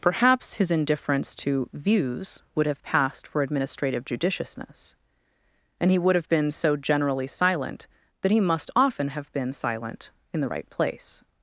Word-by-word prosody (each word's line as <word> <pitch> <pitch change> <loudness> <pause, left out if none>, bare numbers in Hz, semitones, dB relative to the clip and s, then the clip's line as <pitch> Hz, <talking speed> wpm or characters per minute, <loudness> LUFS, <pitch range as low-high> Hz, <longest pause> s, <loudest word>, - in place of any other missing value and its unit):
Perhaps 250 +8 +4
his 195 -5 +1
indifference 150 -3 0
to 135 -3 -1
"views" 180 - -1
would 155 -1 +3
have 145 -1 -2
passed 135 0 0
for 150 - 0
administrative 135 -2 -2
judiciousness, 165 +10 -5 0.8
and 180 +2 +4
he 185 - +5
would 185 +1 +4
have 175 -2 0
been 150 -3 +3
so 150 0 +2
generally 140 -2 0
silent 180 0 0 0.3
that 190 - +2
he 220 - +6
must 165 -5 0
often 245 - +3
have 145 +1 -8
been 130 -2 -3
silent 115 -3 -5 0.2
in - - -1
the - - -1
right - - -6
place. - - -4
150 Hz, 160 wpm, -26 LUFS, 135-180 Hz, 0.8 s, he